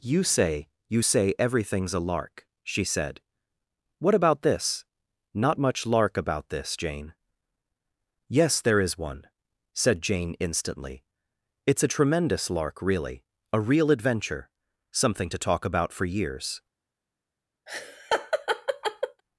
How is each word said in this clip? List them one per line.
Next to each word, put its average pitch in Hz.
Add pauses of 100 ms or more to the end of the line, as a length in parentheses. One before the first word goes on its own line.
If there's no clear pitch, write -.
You 151
say 78 (220)
you 113
say 101
everything's 104
a 95
lark," 85 (160)
she -
said." 73 (800)
What 202
about 165
this? - (480)
Not 135
much 135
lark 113
about 80
this, -
Jane?"" 76 (1120)
Yes, 139
there 107
is 90
one" 71 (460)
said 92
Jane 87
instantly." 69 (640)
It's 143
a 147
tremendous 147
lark 80
really, 78 (300)
a 110
real 143
adventure, 110 (400)
something 101
to 90
talk 87
about 85
for -
years. 87 (2750)